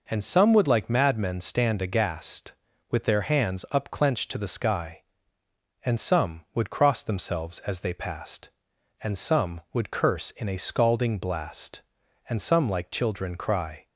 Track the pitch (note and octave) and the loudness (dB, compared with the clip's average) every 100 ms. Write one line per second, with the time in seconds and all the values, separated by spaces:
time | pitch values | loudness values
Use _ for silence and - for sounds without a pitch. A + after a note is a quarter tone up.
0 | - A2 - F3 G#3+ A3 D#3 A#2 - A#2+ | -2 -2 2 4 6 6 6 2 2 2
1 | C#3 A2 F#2+ F#2 - - A#2+ G#2+ F#2 A2+ | 2 2 -2 -2 -2 0 0 0 0 0
2 | G2 D#2 - - - _ _ _ _ A#2 | 0 -2 -8 -8 -10 _ _ _ _ 0
3 | - G#2 G2 D3 G2+ F#2 - C#3 - - | 2 0 2 0 2 -2 -2 -2 -2 0
4 | C#3+ A#2+ - A2 G2+ - A2+ F#2+ E2 E2+ | 0 0 -4 -4 -4 -2 0 0 -4 -12
5 | _ _ _ _ _ _ _ _ - A#2 | _ _ _ _ _ _ _ _ -2 0
6 | - F3+ F#2+ D#2+ _ A#2+ G#2+ - D3 - | 4 2 2 -4 _ -4 -4 4 4 4
7 | - G2 - E2+ E2 - - F#2+ F#2+ F2 | -4 -2 -2 -2 -4 -4 -4 -4 -4 -4
8 | - D#2+ - - - _ _ _ _ _ | -8 -8 -8 -10 -12 _ _ _ _ _
9 | G#2+ G2 - D#3 F2+ E2+ _ A#2+ G#2 - | -4 -2 0 0 0 -6 _ -4 -4 -2
10 | D3 F2 - - G#2+ F#2+ - - A#2 A#2 | -2 -2 -6 -6 -4 -2 -2 2 2 2
11 | A#2+ G#2 F#2 E2 D2+ - - - _ _ | 0 -2 -4 -4 -6 -10 -10 -12 _ _
12 | _ _ - A2+ - E3 B2+ F#2 F2+ - | _ _ -6 -2 2 2 2 -2 -4 -2
13 | A#2 G2+ F#2 F2 - G2 D#2+ D#2 _ | -2 -2 -6 -4 0 0 -2 -10 _